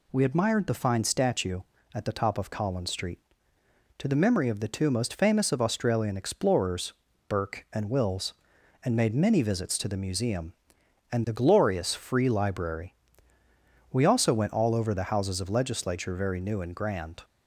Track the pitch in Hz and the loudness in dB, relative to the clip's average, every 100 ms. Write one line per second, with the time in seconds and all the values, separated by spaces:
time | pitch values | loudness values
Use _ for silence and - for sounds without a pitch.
0 | _ 131 135 156 214 214 180 120 127 117 | _ 0 2 2 2 0 0 0 2 2
1 | 107 - 127 117 95 90 - _ _ 120 | 0 2 2 0 -4 -6 -8 _ _ -6
2 | 104 - 110 101 98 - 104 90 90 - | -6 0 0 0 -6 -4 -2 -2 -6 -6
3 | 90 - _ _ _ _ _ _ _ - | -6 -8 _ _ _ _ _ _ _ -8
4 | 139 139 202 233 127 104 107 - 156 117 | 0 2 4 2 0 -2 -6 0 0 0
5 | 113 - 202 214 202 131 113 - 123 113 | -2 2 2 2 0 0 0 0 0 2
6 | 107 98 - - 196 175 92 90 - _ | 0 -4 -8 -2 2 2 2 -2 -8 _
7 | _ _ _ 104 98 - - 110 104 135 | _ _ _ -2 -2 -8 -8 -6 -2 0
8 | 104 92 - _ _ _ _ _ 127 117 | 0 -2 -6 _ _ _ _ _ -2 2
9 | 113 117 202 202 107 92 90 - 101 95 | 2 4 4 4 2 -2 -4 -4 -4 -4
10 | 95 90 120 92 82 - _ _ _ _ | -4 -4 -2 -4 -6 -14 _ _ _ _
11 | _ 120 113 110 131 208 131 92 85 - | _ -2 -2 2 6 6 6 2 -4 -6
12 | - 127 127 107 101 95 85 80 87 _ | -2 2 2 2 0 -2 -4 -6 -10 _
13 | _ _ _ _ _ _ _ _ _ 131 | _ _ _ _ _ _ _ _ _ 2
14 | 156 254 - 113 104 110 117 113 110 95 | 4 4 2 2 0 2 2 2 0 -2
15 | 95 107 98 90 92 113 127 117 - 90 | 0 -2 0 -4 -2 -2 -2 -4 -4 -6
16 | - 90 98 90 92 107 87 87 104 95 | -6 -4 -2 -2 -4 -4 -6 -4 -4 -4
17 | 80 82 - _ | -8 -12 -20 _